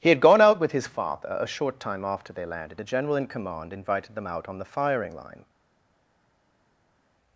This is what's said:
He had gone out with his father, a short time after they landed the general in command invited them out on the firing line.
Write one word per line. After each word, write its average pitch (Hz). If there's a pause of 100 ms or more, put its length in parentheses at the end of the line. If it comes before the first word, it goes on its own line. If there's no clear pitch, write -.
He 170
had 151
gone 185
out 208
with 160
his 135
father, 95
a 117
short 131
time 98
after 98
they 87
landed 82
the 107
general 135
in 139
command 87
invited 98
them 104
out 85
on 95
the 95
firing 131
line. - (1900)